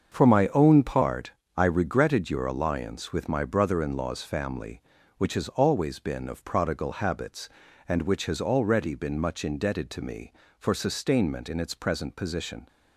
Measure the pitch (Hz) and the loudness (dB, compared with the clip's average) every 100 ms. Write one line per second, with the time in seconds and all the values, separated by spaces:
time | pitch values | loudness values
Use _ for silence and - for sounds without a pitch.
0 | _ - 131 104 95 139 151 151 127 131 | _ 6 8 8 4 6 8 8 6 0
1 | 67 64 - _ _ - 90 85 82 123 | 0 -4 -10 _ _ 0 2 2 2 2
2 | 151 131 80 71 65 65 78 69 57 57 | 4 2 0 -4 -2 -2 -2 -2 -6 -12
3 | - 87 - 76 69 98 101 90 76 67 | -6 -6 -2 -2 0 2 2 2 -2 -2
4 | 64 65 - 80 67 65 53 58 _ _ | -4 -8 -6 -6 -6 -8 -10 -16 _ _
5 | _ _ 95 107 80 - 147 123 76 69 | _ _ -2 -2 -4 2 2 2 -2 -4
6 | - 65 64 - - 101 82 71 71 - | -6 -6 -6 -10 -4 -2 0 -2 -6 -2
7 | 98 71 58 - - - - _ - 87 | -4 -4 -8 -12 -18 -20 -20 _ -4 -2
8 | 78 95 - 78 82 131 104 110 85 71 | 0 -2 -2 -4 0 0 2 0 0 -6
9 | 76 73 82 - 80 71 101 95 69 - | -4 -2 -2 -2 -6 -2 -2 -2 -6 -8
10 | 64 55 - _ _ _ - 98 98 - | -10 -10 -14 _ _ _ -2 -2 -2 -4
11 | - 135 87 65 71 82 85 - - 82 | 0 2 2 -2 -6 -6 -6 -4 -4 -2
12 | 71 - 92 82 - 58 - _ _ | -6 -6 -6 -6 -6 -12 -16 _ _